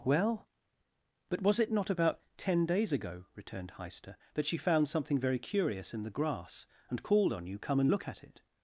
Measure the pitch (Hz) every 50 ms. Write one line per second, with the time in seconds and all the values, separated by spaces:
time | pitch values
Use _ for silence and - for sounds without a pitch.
0 | - 127 139 165 202 226 233 202 - _ _ _ _ _ _ _ _ _ _ _
1 | _ _ _ _ _ _ 180 - 185 196 202 - 226 - 214 214 190 - 185 165
2 | 165 165 - - _ _ _ - - - 175 175 170 156 175 196 226 175 156 110
3 | - 90 87 90 87 _ _ 107 98 - - 98 90 87 - - 90 87 - -
4 | - 95 - _ _ _ _ - 147 - - 147 - 180 165 156 151 139 - 160
5 | 143 - 147 131 123 131 131 123 - - - 202 185 135 101 95 92 - - 110
6 | 107 110 104 - 156 156 127 92 87 - - - - _ _ _ _ _ 127 120
7 | - - 202 208 202 160 113 87 87 90 95 101 - - 139 135 135 135 135 -
8 | - - 110 - - - - - _ _ _ _